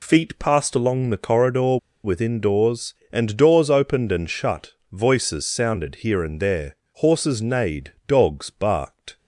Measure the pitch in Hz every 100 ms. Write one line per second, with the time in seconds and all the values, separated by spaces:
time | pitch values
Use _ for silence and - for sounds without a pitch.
0 | - 160 165 - - 147 - 135 123 131
1 | 127 101 - 117 127 127 127 127 _ _
2 | 104 87 113 117 104 101 113 120 - _
3 | _ 117 113 104 151 165 143 139 135 131
4 | 113 87 85 - 127 82 - _ _ 95
5 | 120 131 - 78 - - 117 107 76 -
6 | 113 98 80 78 98 90 71 _ _ _
7 | 156 160 151 117 113 127 101 76 67 _
8 | - 139 92 71 - _ 104 85 67 _
9 | - -